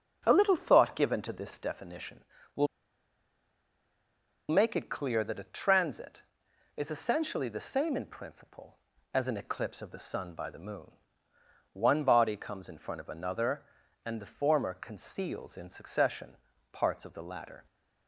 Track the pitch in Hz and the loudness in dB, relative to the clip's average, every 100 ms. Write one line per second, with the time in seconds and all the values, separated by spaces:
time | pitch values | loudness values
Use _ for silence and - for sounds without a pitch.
0 | _ _ - 320 403 349 - 160 117 - | _ _ 6 6 6 2 8 8 8 2
1 | 135 113 110 98 101 - 95 85 92 87 | 2 2 -2 -6 -8 -6 -6 -6 -10 -10
2 | - - _ - - - 143 _ _ _ | -12 -14 _ -20 -14 0 0 _ _ _
3 | _ _ _ _ _ _ _ _ _ _ | _ _ _ _ _ _ _ _ _ _
4 | _ _ _ _ - 160 226 135 107 - | _ _ _ _ 2 4 4 0 -4 -4
5 | 135 113 104 101 95 - - 190 170 120 | 0 0 0 -4 -8 -4 4 4 4 -4
6 | - - _ _ _ _ _ - 147 151 | -12 -16 _ _ _ _ _ -6 -4 -2
7 | - 285 320 170 127 101 - 269 320 214 | 0 0 0 -2 -2 -4 -2 0 0 -2
8 | 98 - 85 - - - - _ _ _ | -4 -10 -12 -12 -18 -18 -18 _ _ _
9 | _ 135 123 107 - - 110 - 101 - | _ -2 0 -4 -6 -4 -4 -4 -12 -10
10 | - 110 90 80 78 76 92 98 76 _ | -6 -6 -6 -8 -8 -8 -10 -10 -14 _
11 | _ _ _ _ _ _ _ 95 117 151 | _ _ _ _ _ _ _ 0 2 4
12 | 131 120 113 101 - 98 92 80 - 82 | 6 6 6 0 -6 -8 -8 -10 -8 -6
13 | 78 80 90 98 117 147 _ _ _ _ | -6 -6 -4 -2 -2 -2 _ _ _ _
14 | 117 113 101 - 143 151 104 90 - 101 | -8 -8 -8 -2 2 2 0 -6 -12 -12
15 | - - 180 104 - - 90 - - - | -10 -6 -4 -6 -8 -12 -12 -12 -6 0
16 | 135 - - - _ _ _ - 101 85 | 0 0 -14 -18 _ _ _ 0 0 0
17 | 90 82 85 90 - - _ _ _ _ | -10 -10 -8 -10 -10 -16 _ _ _ _